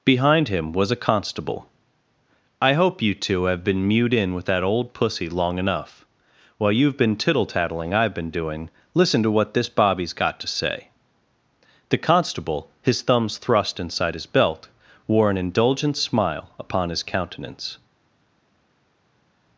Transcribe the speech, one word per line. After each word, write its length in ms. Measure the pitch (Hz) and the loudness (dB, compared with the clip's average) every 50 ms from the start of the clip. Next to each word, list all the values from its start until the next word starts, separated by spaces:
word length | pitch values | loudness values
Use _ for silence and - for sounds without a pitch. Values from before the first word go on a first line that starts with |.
| _ | _
Behind 440 | 135 131 123 131 147 156 165 156 | 4 4 4 4 4 4 4 2
him 260 | 107 98 87 80 80 80 | 0 -2 -2 -2 -2 0
was 160 | 92 101 101 | 0 0 0
a 60 | 120 | -2
constable. 720 | - - - 113 101 - - - - 78 69 - - - _ _ _ _ _ _ _ _ _ _ _ _ _ _ _ _ _ _ _ | -2 0 0 0 0 -2 -6 -10 -8 -8 -6 -8 -8 -10 _ _ _ _ _ _ _ _ _ _ _ _ _ _ _ _ _ _ _
'I 140 | 131 131 139 | 2 2 4
hope 280 | 156 185 185 180 - 117 | 4 2 2 2 0 0
you 100 | 104 92 | 0 0
two 300 | - - - 98 90 90 | -2 -2 -2 0 0 2
have 180 | 90 90 90 87 | 0 0 0 0
been 240 | 101 95 95 95 | 0 0 2 2
mewed 280 | 101 107 113 120 117 123 | 2 2 2 2 2 2
in 180 | 113 101 92 90 | 0 0 0 -2
with 120 | 90 85 | -4 -2
that 180 | - 95 92 90 | -2 -2 0 0
old 320 | 95 107 120 120 120 _ | 0 0 -2 -4 -6 _
pussy 340 | - 120 107 - - 90 82 | -2 -2 -2 -2 -4 -6 -4
long 300 | 82 90 87 87 90 90 | -2 0 0 0 0 0
enough. 480 | 92 98 90 78 - - - _ _ _ _ _ _ _ _ _ _ _ _ | -2 -2 -2 -2 -6 -10 -20 _ _ _ _ _ _ _ _ _ _ _ _
While 140 | _ 107 104 | _ 0 0
you've 260 | 107 117 139 147 135 | 2 2 0 0 2
been 180 | - 123 110 104 | 2 2 2 2
tittle 300 | 104 - 170 160 131 101 | 0 0 0 2 2 0
tattling 480 | - - 92 85 80 82 82 82 85 92 | 0 -2 -2 -2 -2 -4 -6 -4 0 0
I've 220 | 110 117 107 95 | 2 0 0 -2
been 160 | 90 82 82 | -4 -8 -4
doing, 400 | 78 85 80 78 76 78 80 82 _ _ _ _ _ | -4 -4 -4 -4 -6 -6 -10 -12 _ _ _ _ _
listen 260 | 160 185 - - 123 | 2 2 4 2 2
to 100 | 107 110 | 2 4
what 220 | 107 107 107 - - | 4 2 2 2 0
this 160 | 123 117 - | -2 -2 0
bobby's 440 | _ - 107 98 92 90 87 82 - | _ 4 4 4 4 0 -4 -6 -4
got 260 | - 92 80 - _ | -2 -2 -2 -2 _
to 80 | - | -10
say.' 420 | - - - 82 78 50 - - _ _ _ _ _ _ _ _ _ _ _ _ _ _ _ _ _ _ _ _ _ | -8 -6 -4 -4 -4 -4 -6 -10 _ _ _ _ _ _ _ _ _ _ _ _ _ _ _ _ _ _ _ _ _
The 100 | - - | -2 0
constable, 720 | - - 165 180 165 - - - 78 78 78 73 - _ _ _ | 2 2 2 2 2 -2 -8 -8 -6 -4 -6 -6 -6 _ _ _
his 220 | _ 131 117 - - | _ 0 0 0 2
thumbs 340 | - 127 120 113 107 - | 2 2 2 2 -2 -6
thrust 420 | - - - 120 104 98 - - - | -6 -2 2 2 2 2 0 -6 -8
inside 360 | 90 85 - - 90 85 80 | -8 -8 -4 -4 -4 -4 -4
his 100 | 82 - | -6 -12
belt, 440 | - - 135 117 85 80 - - - _ _ _ _ - _ _ | 0 2 2 2 2 0 -6 -14 -20 _ _ _ _ -20 _ _
wore 240 | - 110 110 107 104 | 0 2 4 4 4
an 80 | 98 | 2
indulgent 580 | 95 90 90 87 113 113 127 139 139 151 147 143 | 0 -2 0 2 2 2 2 2 0 -2 -4 -2
smile 580 | - - - - 113 101 85 76 73 - - _ | -4 -4 -2 0 0 0 0 -2 -6 -12 -16 _
upon 340 | - - _ - 95 90 85 | -18 -12 _ -2 -2 -2 -2
his 120 | 82 80 - | -4 -8 -8
countenance. 760 | - - 95 87 87 - - 73 - 90 - - - - _ _ _ _ _ _ _ _ _ _ _ _ _ _ _ _ _ _ _ _ _ _ _ _ _ _ _ _ _ _ _ _ _ _ _ _ | -4 -4 -4 -4 -4 -8 -12 -12 -14 -14 -14 -14 -14 -14 _ _ _ _ _ _ _ _ _ _ _ _ _ _ _ _ _ _ _ _ _ _ _ _ _ _ _ _ _ _ _ _ _ _ _ _